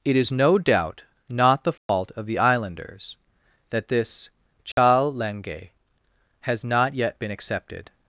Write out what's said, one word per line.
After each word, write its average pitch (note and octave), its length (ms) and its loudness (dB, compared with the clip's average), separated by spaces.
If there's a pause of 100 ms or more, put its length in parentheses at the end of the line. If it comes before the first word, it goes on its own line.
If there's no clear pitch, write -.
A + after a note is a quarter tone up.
It C#3 120 0
is C3 160 2
no C#3 260 4
doubt G2 460 0 (260)
not B2+ 360 2
the A#2 100 -2
fault F#2+ 420 -4
of A2 100 -8
the A2 120 -4
Islanders G#2 800 -2 (520)
that A2+ 200 -4
this - 400 -2 (340)
chal B2+ 480 4
lenge G2+ 600 -8 (680)
has A#2+ 220 -4
not B2 300 0
yet A#2 260 -4
been G#2 120 -6
accepted. F#2+ 600 -8 (160)